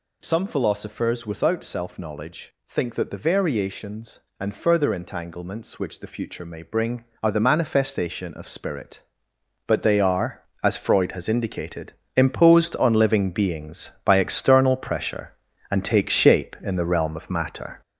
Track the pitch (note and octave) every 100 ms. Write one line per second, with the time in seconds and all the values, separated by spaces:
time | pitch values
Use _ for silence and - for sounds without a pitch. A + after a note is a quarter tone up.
0 | _ _ - E3+ F#3+ C#3+ A2+ G2+ G#2 -
1 | A#2 A#2 G#2+ G2+ D#3 F3+ - G2 F2 -
2 | E2 D2 D#2+ - - _ _ - B2 A#2
3 | A2 G2 C3+ G3 F#3 A2+ G2 - G2+ G#2+
4 | A2+ - _ _ G2+ - E3+ E3+ C#3 F#2
5 | E2+ F2+ E2+ E2+ F2 G#2+ - - F2+ -
6 | G2 - F2 - E2+ E2 E2 A2 A2+ A#2+
7 | _ _ A2 G#2 A#2+ D#3 D#3 C#3 C3 -
8 | F2 - F2+ - - - - C#2+ - -
9 | _ _ _ _ _ _ - A2 A2+ G#2
10 | F#2+ F#2 A#2+ - _ _ G2+ - - G2+
11 | F#2 F#2 F2 A#2+ A2+ - D#2+ E2+ E2 _
12 | _ - C3 - E3 E3+ E3 - B2 A2
13 | G#2+ G#2 F#2+ F2+ G2 D#2+ D2+ D#2+ - _
14 | - G2 F#2 - - C3 C3 - - E2
15 | - - - _ _ _ _ G2 - G#2+
16 | - - D3 F2+ - - G#2+ F#2 E2+ F2
17 | D#2+ D#2+ - F2 D#2 - - - _